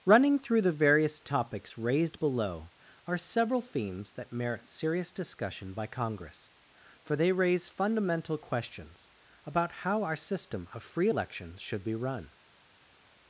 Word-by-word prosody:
Running 270 +8 +9
through 230 -4 +3
the 180 - +5
various 150 0 +5
topics 120 -9 -3
raised 140 +8 +1
below 105 - -1 0.4
are 180 +1 0
several 230 +8 +2
themes 105 - -5
that 125 - -11
merit 120 -2 -4
serious 175 +3 -1
discussion 105 - -5
by 110 +1 -5
Congress, 110 - -6 0.5
for 150 -2 -1
they 175 +4 +5
raise 180 -1 +3
fundamental 180 -6 0
questions 115 - -7 0.4
about 170 +1 -1
how 205 +4 +2
our 160 -5 -1
system 150 - -4
of 115 -2 -11
free 175 - +1
elections 95 - -2
should 105 -5 -5
be 110 - -2
run. 130 +1 -4
150 Hz, 140 wpm, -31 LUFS, 110-180 Hz, 0.5 s, Running